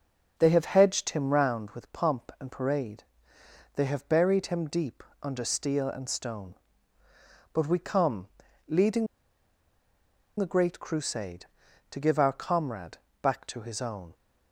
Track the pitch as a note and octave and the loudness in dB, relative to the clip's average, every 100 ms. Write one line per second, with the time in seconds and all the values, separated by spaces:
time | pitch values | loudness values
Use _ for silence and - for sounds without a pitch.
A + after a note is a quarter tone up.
0 | _ _ _ _ D#3+ E3+ - F#3+ G3 - | _ _ _ _ 4 4 4 6 6 4
1 | - D#3 C3+ C#3+ C3+ A#2 G#2 B2 - - | -4 -4 0 2 2 -2 -8 -14 -16 -2
2 | E3 B2+ - - C3 - C3 D3 A#2 - | -2 -2 -8 -14 -14 -4 -2 0 -4 -12
3 | _ _ _ _ - - - - C#3 - | _ _ _ _ -20 -20 -10 -2 -2 -2
4 | _ D#3+ F3+ G3 - E3+ D#3 F3 C#3+ _ | _ 2 4 2 0 -4 -2 -2 -4 _
5 | - _ C#3+ B2 A#2+ - D3 C#3 C3+ - | -20 _ -8 -6 -6 -4 -2 0 -2 -6
6 | B2+ - A#2+ A2 F#2 - _ _ _ _ | -8 -8 -6 -8 -12 -18 _ _ _ _
7 | _ _ - - _ D#3+ D3 F3 - G3 | _ _ -20 -20 _ -2 0 -2 0 2
8 | E3 G#2 F#2+ _ _ _ - E3 G#3 A3+ | 2 0 -8 _ _ _ -2 2 4 2
9 | A3+ _ _ _ _ _ _ _ _ _ | -4 _ _ _ _ _ _ _ _ _
10 | _ _ _ - F#3 F#3 F3 - - D#3 | _ _ _ -4 0 2 2 -2 -6 -4
11 | - A#2 G2 F2 - _ _ _ _ C#3 | -4 -6 -8 -12 -18 _ _ _ _ 0
12 | D3+ D3 C3+ - - F3 D3 G#2 E2+ - | 2 4 2 2 -2 -2 0 -8 -12 -18
13 | _ _ C3+ B2+ - B2 A2+ G#2+ A#2+ G2+ | _ _ 0 0 -8 -12 -10 -6 -6 -8
14 | E2+ - _ _ _ | -12 -20 _ _ _